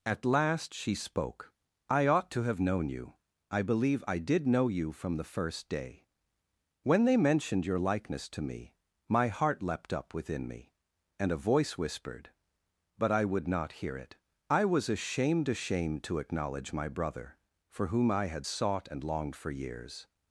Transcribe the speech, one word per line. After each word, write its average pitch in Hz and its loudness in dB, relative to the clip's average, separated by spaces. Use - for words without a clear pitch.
At 107 -2
last 151 2
she - 0
spoke. - -4
'I 143 4
ought 156 2
to 120 -2
have 117 0
known 92 2
you, 64 -8
I 101 0
believe 117 2
I 90 0
did 139 0
know 127 4
you 80 0
from 87 -2
the 80 -4
first - -6
day! 65 -8
When 180 4
they 254 6
mentioned 143 4
your 92 2
likeness 92 -2
to - -6
me, 60 -8
my 120 4
heart 147 0
leapt 87 -4
up 76 -6
within 73 -4
me; 60 -14
and 92 2
a 76 -2
voice 143 2
whispered... 67 -6
but 107 2
I 107 4
would 92 0
not 85 -2
hear 67 -6
it! 64 -14
I 170 4
was 175 2
ashamed 135 0
ashamed 82 0
to 82 -2
acknowledge 71 -4
my 76 -4
brother, 71 -6
for 98 -4
whom 117 2
I 101 0
had 78 -6
sought 101 -2
and 69 -8
longed 76 -2
for - -6
years... 60 -10